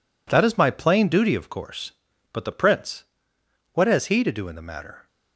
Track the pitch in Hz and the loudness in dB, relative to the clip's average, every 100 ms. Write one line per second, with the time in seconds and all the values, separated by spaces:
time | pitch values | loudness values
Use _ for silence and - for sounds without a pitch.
0 | _ _ - 135 226 226 143 - 160 202 | _ _ 0 2 2 2 0 2 2 2
1 | 196 185 220 101 - 98 78 - - _ | 4 2 2 -2 -4 -12 -10 -12 -14 _
2 | _ _ _ - 110 - 190 190 - - | _ _ _ -8 -8 0 2 2 -4 -14
3 | _ _ _ _ _ _ _ - 196 165 | _ _ _ _ _ _ _ 0 2 2
4 | - 226 233 107 90 80 82 78 76 - | 2 0 0 -4 -8 -10 -12 -12 -14 -20
5 | _ _ _ | _ _ _